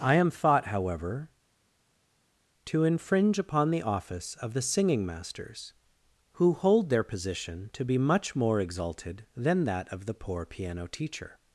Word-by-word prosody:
I 135 +4 +6
am 175 0 +5
thought, 145 -3 +4
however, 95 - -4 1.4
to 160 0 +1
infringe 195 +5 +3
upon 155 -5 +2
the 165 0 0
office 90 -4 -4
of 120 0 -7
the 135 - -1
singing 135 - +2
masters, 85 -1 -10 0.6
who 175 0 +5
hold 195 +2 +4
their 120 -4 +3
position 95 -2 -7
to 135 - -5
be 130 0 +1
much 160 +10 +2
more 115 -6 +2
exalted 85 +2 -7
than 165 +8 +2
that 95 -7 -3
of 95 +1 -10
the 115 - -4
poor 90 -6 -7
piano 85 -1 -8
teacher. 155 - -8
120 Hz, 150 wpm, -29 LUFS, -, 1.4 s, I